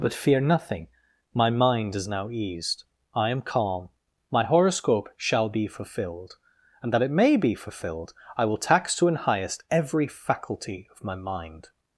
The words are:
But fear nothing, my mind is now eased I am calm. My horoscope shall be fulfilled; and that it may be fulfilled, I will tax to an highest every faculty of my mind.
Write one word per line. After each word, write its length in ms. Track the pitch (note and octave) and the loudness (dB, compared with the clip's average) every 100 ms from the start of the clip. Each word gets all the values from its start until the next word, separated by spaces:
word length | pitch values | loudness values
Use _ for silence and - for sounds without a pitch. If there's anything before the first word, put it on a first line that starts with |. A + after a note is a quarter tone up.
But 140 | A#2+ | -2
fear 240 | - - C3+ | 0 2 4
nothing, 480 | C#3 E3 - F2+ D#2+ _ _ _ _ | 4 0 0 -10 -10 _ _ _ _
my 200 | A#2 A2+ | 0 2
mind 440 | A#2+ B2+ A#2+ G#2+ | 4 2 2 -2
is 120 | G2 F#2+ | -4 -4
now 240 | G2+ G#2 | -6 -6
eased 540 | A#2 G2+ E2+ - - _ _ _ | -6 -6 -6 -6 -8 _ _ _
I 160 | A#2+ A2 | -2 -2
am 140 | B2+ | -2
calm. 460 | - B2+ G#2 F#2 F2+ _ _ _ _ | -2 -2 0 -4 -8 _ _ _ _
My 120 | A#2+ | 0
horoscope 680 | A2+ E3 F#3 F3+ - G#2+ - _ | 4 4 4 2 2 2 0 _
shall 320 | - A#2+ A2 | 0 0 0
be 180 | A2 G#2 | -2 -4
fulfilled; 720 | - G2+ - F#2 F2 F#2 - _ _ _ _ | -6 -10 -6 -6 -8 -14 -20 _ _ _ _
and 120 | B2 | 0
that 80 | A#2 | 2
it 100 | C3 | 2
may 240 | D#3 C4 | 4 6
be 180 | C#4+ C#3 | 6 4
fulfilled, 600 | F#2+ - - F2+ D#2+ E2 - - - | 0 -8 -10 -8 -8 -10 -16 -10 0
I 80 | |
will 120 | A2+ G#2+ | 0 0
tax 380 | - F3 F3+ | 2 2 2
to 140 | - F3 | 0 2
an 60 | |
highest 480 | D#3+ - G2+ F#2+ - _ | 2 0 -2 -2 -8 _
every 380 | E3 C#3+ D#3+ C#3+ | -2 0 -2 -2
faculty 800 | - - B2+ - G#2 - F#2 G2 | -6 -4 -4 -4 -10 -8 -12 -14
of 140 | - | -12
my 120 | G#2+ | -10
mind. 520 | F#2+ F#2+ F#2 E2 D#2+ - _ _ | -8 -8 -8 -10 -16 -20 _ _